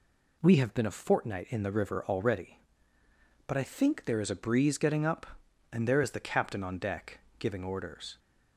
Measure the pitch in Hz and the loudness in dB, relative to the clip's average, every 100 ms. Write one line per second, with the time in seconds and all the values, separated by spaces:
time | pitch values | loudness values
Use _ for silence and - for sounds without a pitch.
0 | _ _ _ _ 160 165 120 - 110 - | _ _ _ _ 6 8 6 0 -2 -4
1 | - 202 120 95 90 113 98 107 98 95 | 0 0 0 -6 -4 -4 0 0 -2 -4
2 | - 95 113 98 82 - _ _ _ _ | -2 0 0 0 -4 -18 _ _ _ _
3 | _ _ _ _ - 135 127 - 277 311 | _ _ _ _ -6 -4 -4 0 0 2
4 | - 110 101 95 - 123 147 139 151 151 | -2 -2 -2 -4 2 4 2 2 0 2
5 | 156 165 - - _ _ _ 117 117 139 | -2 -4 -10 -20 _ _ _ -4 2 2
6 | 127 107 - 135 117 110 92 92 101 82 | 2 -4 -2 -2 0 -4 -6 -4 -4 -6
7 | - - - _ 117 95 92 95 90 73 | -10 -20 -20 _ -6 -4 -6 -6 -8 -12
8 | - - _ _ _ | -16 -16 _ _ _